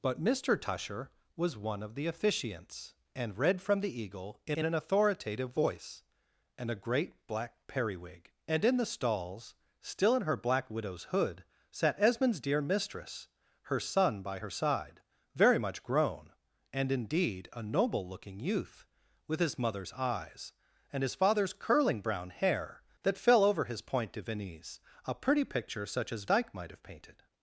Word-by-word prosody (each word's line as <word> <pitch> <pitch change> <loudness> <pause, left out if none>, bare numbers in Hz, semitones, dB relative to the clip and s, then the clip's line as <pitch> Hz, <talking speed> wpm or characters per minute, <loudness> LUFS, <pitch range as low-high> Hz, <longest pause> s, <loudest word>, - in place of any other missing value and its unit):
But 130 -2 -1
Mister 255 +5 +3
Tusher - - -5 0.2
was 170 - -1
one 105 0 -4
of 105 +1 -10
the 145 +3 -3
officiants, 160 - -2 0.2
and 115 -6 -5
read 180 - +3
from 200 +1 +2
the 195 - -3
eagle 100 0 -10
in 150 -1 -1
in 160 +1 0
an 160 +1 +1
authoritative 160 - +1
voice, - - -1 0.5
and 120 -1 -5
a 120 - -1
great 120 - -2
black 115 +2 -6
periwig; 90 -9 -5 0.2
and 160 +2 +1
in 250 +2 +6
the 240 - +2
stalls, 110 - -3 0.3
still 220 +6 +3
in 255 - +1
her 155 - 0
black 130 +1 +1
widow's 105 -6 -6
hood, - - 0 0.3
sat - - +1
Esmond's 230 - +4
dear 145 +3 +1
mistress, 195 +7 -3 0.4
her - - -1
son 185 - +2
by 95 0 -6
her - - -7
side, - - -1 0.3
very - - +7
much - - -4
grown, - - 0 0.4
and 135 0 0
indeed 115 - 0
a 115 -2 -7
noble 105 - +1
looking 95 +1 -11
youth, 190 - -3 0.4
with 155 +1 -2
his 165 -5 +1
mother's 105 -6 -3
eyes, 130 -2 -4 0.4
and 135 - -3
his 135 - -1
father's 195 0 +3
curling 235 - +3
brown 95 -4 -3
hair, 90 - -1 0.2
that 195 0 +1
fell 240 -4 +7
over 205 0 +4
his 120 -3 -6
point 120 -6 -2
de - - -7
Venise 100 -8 -8 0.3
a - - -3
pretty 285 +2 +3
picture 110 - -4
such 125 +1 -3
as 110 -3 -5
Dyck 230 - +3
might - - -9
have - - -18
painted. - - -18
130 Hz, 170 wpm, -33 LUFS, -, 0.5 s, very